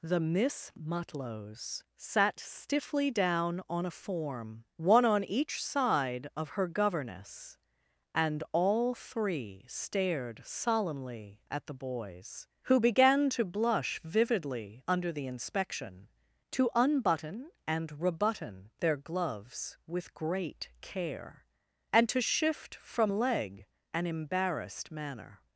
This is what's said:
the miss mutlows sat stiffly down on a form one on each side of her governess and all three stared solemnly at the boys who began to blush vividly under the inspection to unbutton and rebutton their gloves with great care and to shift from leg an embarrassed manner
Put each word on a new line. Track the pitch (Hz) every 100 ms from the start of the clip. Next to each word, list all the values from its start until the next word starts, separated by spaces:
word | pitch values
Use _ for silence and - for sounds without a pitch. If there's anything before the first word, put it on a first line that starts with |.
the | 165 175
miss | 160 175 262 - -
mutlows | - 156 170 170 143 127 110 104 107 - - -
sat | _ - 214 202 -
stiffly | - - - 285 - 285 285
down | 220 180 170 170 175 -
on | 170
a | 175
form | - - 175 151 127 110 110 -
one | - 165 226
on | 247 208
each | 202 220 302 -
side | - 285 254 156 131 123 131
of | - 156
her | - 180
governess | 170 208 175 127 92 - - - - _ _ _ _ _
and | - 160 151 -
all | 170 185 220 240
three | 247 - 233 208 160 107 95 -
stared | - - 196 185 156 123 113
solemnly | - - - 226 190 143 131 117 104 104 _
at | 147 -
the |
boys | 131 131 127 101 87 98 - - _
who | - 262
began | 240 220 262 277 285
to | -
blush | 190 190 233 196 127 -
vividly | 160 196 226 220 147 123 104 117 -
under | 180 175
the | 151 131
inspection | 127 - 202 185 - 113 92 104 _ _ _ _
to | - 262
unbutton | 233 269 294 208 160 156 208 302 _ -
and | 160 160 147
rebutton | 180 165 208 214 139 92 101 _
their | 170 143
gloves | 139 175 165 107 117 - - - -
with | 175 -
great | - 156 185 165 - - -
care | - 190 170 101 90 - _ _ _ _ _
and | 226 233
to | 254
shift | - - 311 302 -
from | - - - 208
leg | 202 247 190 104 95 - _ _
an | 165
embarrassed | 175 160 151 185 190 139 104 - -
manner | 156 147 120 101 104 _